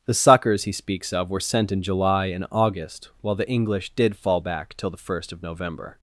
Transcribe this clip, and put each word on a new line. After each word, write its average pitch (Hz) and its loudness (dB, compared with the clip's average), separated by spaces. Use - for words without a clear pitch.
The 123 0
succors 117 6
he 104 -4
speaks - -6
of 90 -2
were 95 -2
sent 107 0
in 95 -2
July 95 2
and 92 -6
August, 95 -2
while 104 0
the 110 -2
English 110 0
did 110 2
fall 90 0
back 82 -6
till 98 -4
the 82 -12
first - -8
of 85 -14
November. 85 -10